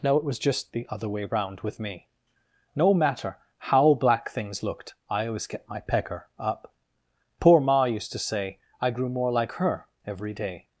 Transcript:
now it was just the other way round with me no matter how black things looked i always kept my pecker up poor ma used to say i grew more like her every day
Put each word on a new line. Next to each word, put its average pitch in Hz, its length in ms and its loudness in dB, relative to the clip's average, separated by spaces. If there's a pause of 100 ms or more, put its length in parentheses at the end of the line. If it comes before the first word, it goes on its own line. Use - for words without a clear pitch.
now 139 140 4
it 151 60 2
was 139 160 -4
just - 340 -2
the 120 160 -4
other 107 180 -6
way 104 180 -4
round 98 360 -4
with - 180 -6
me 101 280 -10 (680)
no 175 180 4
matter 143 440 0 (200)
how 143 360 4
black 120 360 2
things 104 340 -8
looked - 320 -6 (140)
i 107 180 -2
always 110 200 -6
kept - 220 -12
my 113 100 -8
pecker - 480 -2 (120)
up - 340 -4 (640)
poor 170 200 8
ma 135 260 2
used 113 280 -4
to 113 60 -6
say 98 400 -6 (200)
i 127 120 0
grew 123 180 -4
more 127 220 -2
like 120 220 -2
her - 340 -2 (180)
every 104 280 -6
day 95 340 -8 (140)